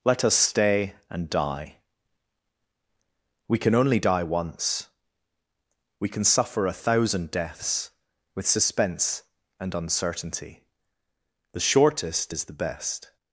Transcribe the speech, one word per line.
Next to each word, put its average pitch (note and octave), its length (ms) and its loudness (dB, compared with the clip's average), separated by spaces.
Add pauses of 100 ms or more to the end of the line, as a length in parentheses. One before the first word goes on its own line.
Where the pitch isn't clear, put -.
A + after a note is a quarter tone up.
Let B2 200 2
us A#2 120 4
stay G2+ 600 2 (160)
and E2+ 180 -6
die. D2 480 -2 (1700)
We A2+ 120 2
can A2+ 160 4
only B2+ 240 4
die F#2 240 2
once; E2 640 -4 (1080)
we G2+ 100 -4
can G#2+ 140 -6
suffer G#2+ 420 0
a F2+ 80 -2
thousand A2 560 0
deaths - 640 -6 (420)
with F#2+ 140 -4
suspense - 760 0 (380)
and F#2+ 160 -6
uncertainty; E2+ 880 -6 (880)
the F2+ 80 -8
shortest - 760 2
is D#2+ 140 -6
the D#2+ 80 -16
best. - 580 -8 (220)